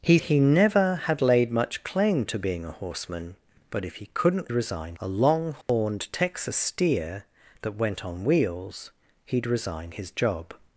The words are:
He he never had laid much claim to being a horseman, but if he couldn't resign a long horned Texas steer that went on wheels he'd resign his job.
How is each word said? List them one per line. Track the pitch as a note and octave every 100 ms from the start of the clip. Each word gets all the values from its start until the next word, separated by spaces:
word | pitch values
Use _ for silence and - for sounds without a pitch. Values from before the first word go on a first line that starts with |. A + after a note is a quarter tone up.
He | - E3+
he | - D3
never | C#3 D#3 G#3 G3+ F#3+ F3
had | - D3+
laid | B2+ B2 A#2
much | A#2 B2 -
claim | - F#3+ G#3+ E3+ G#2+
to | G#2
being | F#2+ F2
a | E2
horseman, | - F#2 E2 - E2+ E2+ F2+ _ _ _
but | G#2+
if | F#2
he | - G2+
couldn't | - F3 F#3 -
resign | A#2+ A#2 F2 D#2+ F2
a | G2
long | F#2+ C3 D#3+ E3
horned | C#3 - A#2 G#2+ G2+ -
Texas | - F3+ - - -
steer | - - F3 A2 D#2+ F#2+ - _ _ _
that | A2 G#2
went | A2 G2
on | F#2 F2
wheels | G#2+ E3+ G#2 F2 F#2+ - - _ _ _
he'd | - B2+ A#2+
resign | A#2+ - D#2+ E2
his | E2+ F#2
job. | - A#2 E2+ E2 - _